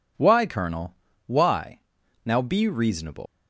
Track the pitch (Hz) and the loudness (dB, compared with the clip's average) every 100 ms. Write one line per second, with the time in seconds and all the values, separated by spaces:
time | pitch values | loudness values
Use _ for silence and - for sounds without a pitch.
0 | _ - 156 233 226 - 87 82 87 _ | _ 0 4 4 2 -4 -4 -4 -8 _
1 | _ _ - 127 170 92 - - _ _ | _ _ -2 2 2 0 -6 -18 _ _
2 | _ _ - 120 123 196 220 127 117 85 | _ _ -2 0 0 -2 -2 0 0 -2
3 | 80 - - _ | -8 -12 -16 _